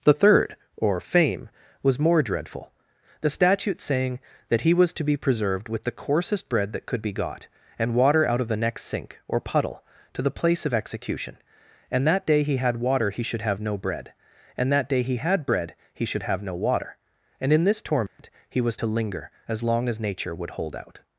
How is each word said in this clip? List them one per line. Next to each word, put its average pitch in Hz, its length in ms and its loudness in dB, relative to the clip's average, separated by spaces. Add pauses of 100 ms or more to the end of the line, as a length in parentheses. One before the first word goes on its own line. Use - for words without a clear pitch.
The 151 100 6
third, 180 420 6 (220)
or 101 220 2
fame, 147 500 0 (340)
was 131 160 2
more 160 240 4
dreadful, 90 480 -6 (500)
the 151 80 2
statute 185 500 0
saying, 131 400 -2 (300)
"That 117 120 2
he 165 120 4
was 175 200 4
to - 100 -6
be 147 120 2
preserved 107 540 0
with 110 140 -4
the - 140 -4
coarsest - 520 -2
bread 104 240 0
that - 140 -6
could 110 160 -4
be 107 80 -2
got, 90 360 -6 (300)
and 117 160 -2
water 139 320 4
out 120 160 0
of 117 60 -2
the 110 100 -2
next 113 280 -4
sink, - 420 -8
or 120 120 0
puddle, - 440 -2 (300)
to 135 100 -4
the 135 100 0
place 170 320 0
of 127 80 0
execution; - 640 -6 (540)
and 127 160 0
that 185 180 0
day 151 160 4
he 143 160 0
had 123 200 0
water 120 340 0
he - 100 -6
should 113 220 -4
have 104 180 -2
no 107 160 -2
bread, 87 380 -6 (420)
and 131 160 0
that 143 160 0
day 127 140 0
he 123 160 -2
had 160 260 0
bread 90 300 -2 (200)
he 117 120 -2
should 107 160 -4
have 98 200 -2
no 98 120 -6
water;" 104 420 -2 (420)
and 135 140 0
in 160 120 4
this 208 180 0
torment - 480 -4 (180)
he 127 140 0
was 117 160 0
to - 100 -4
linger 107 460 -2 (160)
as 113 160 -4
long 117 240 0
as 113 100 -2
nature 101 380 -4
would 87 160 -6
hold 80 240 -6
out. - 240 -14 (200)